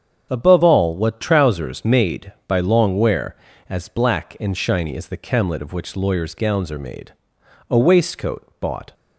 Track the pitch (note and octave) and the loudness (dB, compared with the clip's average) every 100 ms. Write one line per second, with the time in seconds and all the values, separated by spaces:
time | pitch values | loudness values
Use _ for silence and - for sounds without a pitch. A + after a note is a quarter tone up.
0 | _ _ _ B2 F3 F3 E3+ B2+ E2+ E2+ | _ _ _ 0 4 6 6 4 2 0
1 | A2 - - D#3+ C3+ F2+ C#2 B1+ A2 B2+ | -2 -4 0 4 4 0 -6 -4 0 2
2 | F#2 C#2 G2 _ - F#2 F2+ A#2 G#2 F#2+ | 0 -4 -12 _ -2 -2 2 2 2 2
3 | A2+ E2+ G#1+ - _ _ _ F#2 - - | 0 0 -4 -12 _ _ _ -8 -6 -2
4 | B2 F2+ - - G#2 F#2 - F#2+ D#2+ C2 | -2 -2 -6 -8 -6 -4 -2 -2 -2 -6
5 | - - - B2 F#2 D#2 D2 F2+ - G2 | -10 -14 -4 -2 -2 -4 -6 -8 -8 -4
6 | G2 F#2 D#2+ - G#2+ G2+ E2+ D2 C2 G1+ | -2 -2 -4 -4 -2 -2 -4 -8 -8 -12
7 | G1+ _ _ _ _ _ _ A#2+ C#3 F3+ | -16 _ _ _ _ _ _ 2 4 4
8 | - - E2+ - _ _ E2+ A1 G1+ _ | 2 -6 -6 -6 _ _ -6 -6 -12 _
9 | _ | _